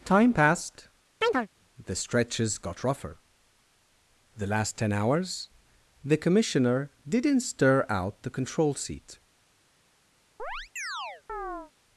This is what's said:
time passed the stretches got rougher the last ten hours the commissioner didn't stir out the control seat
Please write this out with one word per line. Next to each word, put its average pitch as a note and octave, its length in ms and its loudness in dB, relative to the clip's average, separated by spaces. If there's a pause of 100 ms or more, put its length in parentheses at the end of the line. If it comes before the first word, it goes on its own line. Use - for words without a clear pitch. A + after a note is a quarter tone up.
time A3 280 6
passed - 580 2 (960)
the F#2+ 120 -6
stretches A#2 640 -2
got - 240 -10
rougher A#2+ 340 -4 (1200)
the G#2 80 -4
last G#2+ 320 -2
ten G#2+ 160 0
hours C3+ 560 -2 (540)
the D3 140 2
commissioner C#3+ 760 2 (160)
didn't B3+ 320 2
stir C3+ 480 2
out G2 340 -4
the A#2+ 80 -8
control C#3+ 440 -2
seat - 460 -12 (2750)